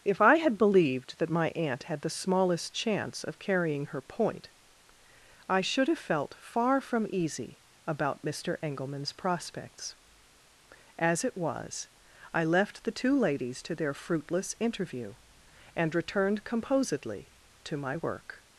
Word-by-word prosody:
If 200 0 +1
I 250 +9 +11
had 315 -9 +2
believed 175 - +4
that 165 - 0
my 165 -1 +2
aunt 150 -7 -2
had 155 -3 -6
the 165 - -2
smallest 185 -1 +1
chance 210 -7 -1
of 150 - -8
carrying 160 -7 0
her 140 -3 -7
point, - - -2 1.0
I 190 0 +4
should 265 - +3
have 330 -2 +2
felt - - -2
far 255 +3 +1
from 235 -3 -1
easy 170 -6 -4 0.3
about 150 -4 -2
Mister 155 +3 -3
Engelman's 140 -1 -5
prospects. 180 -2 -5 1.0
As 165 +4 +3
it 255 -6 -2
was, 160 -4 -4 0.5
I 165 - +3
left 185 +6 +2
the 225 - -1
two 255 +5 +2
ladies 135 - 0
to 175 - -5
their 155 -3 -2
fruitless 170 +5 -2
interview, 180 - -4 0.6
and 165 -2 +1
returned 195 +5 +1
composedly 255 +3 -1 0.3
to 155 - -5
my 140 +1 -4
work. 165 - -7
170 Hz, 140 wpm, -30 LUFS, 150-210 Hz, 1.0 s, I